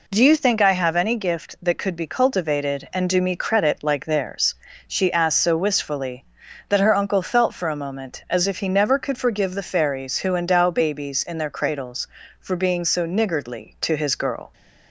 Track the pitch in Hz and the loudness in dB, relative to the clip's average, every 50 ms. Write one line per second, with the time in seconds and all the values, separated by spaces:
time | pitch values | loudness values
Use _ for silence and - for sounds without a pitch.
0 | _ _ - 208 247 285 311 302 - 247 233 208 208 196 185 180 180 165 160 175 | _ _ 2 4 6 6 6 4 4 0 2 4 4 4 4 4 0 2 2 2
1 | 180 214 240 220 190 180 170 170 - - - _ - 175 170 - - 196 170 160 | 0 0 -2 -2 -2 -2 -2 -4 -6 -14 -18 _ -2 -2 -2 0 -2 -6 -4 -4
2 | 165 147 - - 254 269 262 190 160 156 147 147 143 143 143 139 - - - 185 | -8 -6 0 2 2 2 2 0 0 0 0 0 0 -2 -2 -4 -6 -6 -4 -2
3 | 180 180 180 185 180 185 180 175 - - 226 220 175 151 - _ - 151 147 139 | 0 2 2 2 2 0 -2 -4 -2 0 2 4 4 2 0 _ 0 0 0 0
4 | - 160 156 147 127 - - - - - - _ - - - - - _ - - | 0 0 0 0 0 -2 -4 -4 -4 -4 -4 _ -20 -20 -20 -20 -16 _ -2 0
5 | 190 180 - 170 165 160 147 - - 175 165 165 185 208 196 - - - 151 139 | 0 2 2 2 2 2 0 0 2 2 2 2 0 0 0 -2 -2 -4 -4 -4
6 | 135 131 123 127 _ - _ _ - - - - - _ 202 190 196 214 202 196 | -4 -6 -6 -10 _ -20 _ _ -20 -20 -20 -20 -4 _ 2 4 4 4 4 2
7 | 202 202 214 190 175 - - 240 240 185 - - 180 160 151 147 143 139 135 135 | 2 2 0 0 0 2 2 2 2 2 0 -4 -4 -2 -2 -2 -6 -8 -8 -10
8 | 135 127 - - - - - 180 175 196 190 - 202 185 185 196 208 220 262 277 | -12 -12 -14 -18 -6 -2 -2 0 0 -2 -4 -4 -2 0 2 2 4 4 2 0
9 | - - 269 - - 247 202 208 196 185 180 196 180 - - 175 156 147 139 135 | 0 -4 -4 0 0 0 0 0 -2 -2 -2 -6 -6 -2 0 2 2 2 0 -4
10 | 135 131 - - - 185 185 175 175 170 180 175 175 180 170 170 165 156 147 143 | -6 -6 -6 -4 -2 0 0 0 2 2 4 4 4 4 2 2 0 0 0 -4
11 | 143 143 135 - - - 170 160 156 147 - - 147 151 151 143 127 123 123 - | -6 -6 -4 -6 -6 -4 -4 -4 -4 -6 -4 -2 -2 -2 -2 -4 -6 -8 -8 -10
12 | - _ - - - - - _ _ - 185 170 185 185 180 175 175 - - 180 | -10 _ -12 -20 -20 -20 -20 _ _ -6 -2 0 0 0 0 -2 -2 -2 -2 -2
13 | 170 165 180 208 226 190 170 147 135 127 123 113 107 - _ _ - - 165 143 | -2 0 0 0 0 0 0 -4 -4 -4 -10 -10 -12 -16 _ _ -2 -2 0 0
14 | 151 143 - - 139 131 - - - - _ _ _ _ _ _ _ _ | 0 -4 -2 -2 -2 -4 -4 -4 -10 -16 _ _ _ _ _ _ _ _